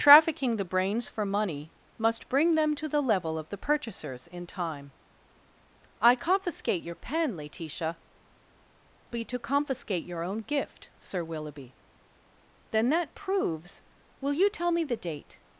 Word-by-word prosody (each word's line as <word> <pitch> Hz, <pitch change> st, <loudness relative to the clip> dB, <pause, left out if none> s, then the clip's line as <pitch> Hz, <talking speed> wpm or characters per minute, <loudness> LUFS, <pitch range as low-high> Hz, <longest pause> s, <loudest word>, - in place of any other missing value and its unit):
Trafficking 290 Hz, -4 st, +9 dB
the 200 Hz, -3 st, -1 dB
brains 190 Hz, +6 st, 0 dB
for 210 Hz, -2 st, -2 dB
money 180 Hz, -7 st, -1 dB, 0.3 s
must 225 Hz, +1 st, +1 dB
bring 315 Hz, +5 st, +4 dB
them 305 Hz, -1 st, +3 dB
to 305 Hz, +1 st, -4 dB
the 295 Hz, 0 st, +2 dB
level 185 Hz, -, +1 dB
of 155 Hz, 0 st, -6 dB
the 200 Hz, -, -5 dB
purchasers 225 Hz, -, -2 dB
in 175 Hz, 0 st, -9 dB
time. 155 Hz, -7 st, -5 dB, 1.1 s
I 240 Hz, +2 st, +9 dB
confiscate 350 Hz, -, 0 dB
your 170 Hz, 0 st, -7 dB
pen, 300 Hz, -, -1 dB
Laetitia." 160 Hz, +2 st, -5 dB, 1.1 s
"Be 235 Hz, -1 st, -3 dB
to 250 Hz, +1 st, -3 dB
confiscate 265 Hz, -, 0 dB
your 175 Hz, -2 st, -4 dB
own 190 Hz, +5 st, -2 dB
gift, 290 Hz, +5 st, -3 dB
Sir 180 Hz, -3 st, -4 dB
Willoughby." 150 Hz, -5 st, -8 dB, 0.9 s
"Then 220 Hz, +3 st, +3 dB
that 330 Hz, 0 st, +1 dB
proves 370 Hz, -, -2 dB, 0.4 s
will 280 Hz, +1 st, 0 dB
you 385 Hz, +7 st, +5 dB
tell 345 Hz, -4 st, 0 dB
me 340 Hz, -1 st, +2 dB
the 255 Hz, -6 st, -1 dB
date?" 160 Hz, -8 st, -7 dB
220 Hz, 145 wpm, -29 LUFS, -, 1.1 s, Trafficking